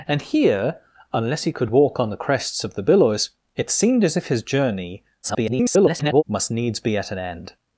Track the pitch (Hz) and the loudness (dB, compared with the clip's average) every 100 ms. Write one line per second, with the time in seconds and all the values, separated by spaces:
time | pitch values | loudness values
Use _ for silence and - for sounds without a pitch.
0 | 233 147 - 311 220 101 120 - _ _ | -2 -4 0 2 4 2 -2 -4 _ _
1 | _ 123 113 151 170 - 113 120 143 - | _ -2 -2 -2 -4 -4 2 4 4 2
2 | 113 98 - 135 - - 110 - 98 190 | -4 -4 -2 -2 -2 -8 -8 -4 2 4
3 | 127 107 - _ _ - 123 - 202 254 | 4 2 -4 _ _ -8 -4 0 2 4
4 | 180 170 - 123 - 135 135 98 87 95 | 2 0 -2 -4 0 0 0 -2 -8 -12
5 | _ _ - - 110 127 240 196 175 - | _ _ -6 -4 -2 0 2 4 4 2
6 | 147 147 156 101 - 117 120 107 117 101 | 2 2 0 -4 -2 -2 -2 -2 -2 -2
7 | 92 95 90 85 90 _ _ | -4 -6 -8 -10 -14 _ _